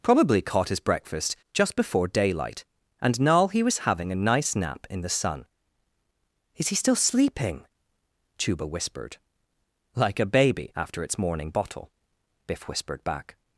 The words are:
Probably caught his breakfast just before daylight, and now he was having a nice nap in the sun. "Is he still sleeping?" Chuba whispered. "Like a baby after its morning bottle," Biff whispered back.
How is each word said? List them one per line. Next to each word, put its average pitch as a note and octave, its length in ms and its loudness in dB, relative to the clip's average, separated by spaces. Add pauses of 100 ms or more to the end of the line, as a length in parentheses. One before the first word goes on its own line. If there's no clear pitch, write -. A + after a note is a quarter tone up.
Probably G3+ 380 6
caught - 280 0
his G2 100 -2
breakfast - 560 -2 (180)
just G3+ 220 2
before F#2+ 320 0
daylight, F2+ 580 -2 (380)
and B2 160 0
now E3 280 6
he G#3 140 0
was - 280 0
having F2 220 -2
a F#2+ 100 -2
nice A#2+ 340 0
nap D#2+ 340 -4
in F#2+ 120 -8
the E2+ 140 -4
sun. D2 300 -4 (1080)
"Is - 140 -4
he G3+ 60 -4
still B3+ 200 2
sleeping?" A3+ 720 0 (720)
Chuba D#2 280 -2
whispered. D2 500 -8 (760)
"Like A2 240 0
a A2 60 2
baby B2 520 2
after E2 260 -6
its - 160 -6
morning D#2+ 320 -2
bottle," - 400 -6 (560)
Biff - 220 -8
whispered - 340 -8
back. - 360 -6 (200)